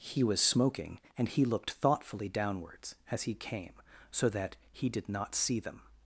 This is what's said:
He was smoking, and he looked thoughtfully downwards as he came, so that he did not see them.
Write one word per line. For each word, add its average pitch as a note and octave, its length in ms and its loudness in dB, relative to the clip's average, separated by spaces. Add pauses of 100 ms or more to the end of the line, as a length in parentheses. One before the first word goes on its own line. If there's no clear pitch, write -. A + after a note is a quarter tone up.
He - 200 0
was G#2 180 4
smoking, G2+ 580 2 (160)
and A#2 140 0
he C#3+ 160 4
looked A2+ 240 0
thoughtfully A#2 580 0
downwards F#2+ 680 -4 (160)
as A#2 120 -2
he A2+ 120 -2
came, F#2+ 380 -8 (360)
so - 200 2
that G2 280 -2 (160)
he C3 160 0
did A2 180 -2
not G2+ 280 -4
see A#2+ 240 0
them. G2+ 240 -8 (220)